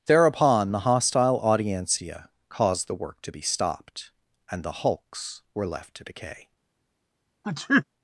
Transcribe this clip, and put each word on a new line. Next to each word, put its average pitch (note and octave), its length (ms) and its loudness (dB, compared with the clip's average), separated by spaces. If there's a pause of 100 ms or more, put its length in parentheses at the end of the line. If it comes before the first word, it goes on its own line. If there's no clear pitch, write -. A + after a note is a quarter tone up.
Thereupon C#3 640 4
the G#2 80 -2
hostile B2+ 600 2
audiencia F#2+ 880 -2 (180)
caused F#2+ 400 0
the G2+ 80 -4
work D2+ 280 -12
to - 100 -12
be D2+ 100 -14
stopped, - 720 -6 (380)
and F2+ 120 -6
the D#2+ 220 -8
hulks - 580 -4 (140)
were G#2 100 -2
left E2 300 -10
to - 80 -16
decay. - 460 -16 (1500)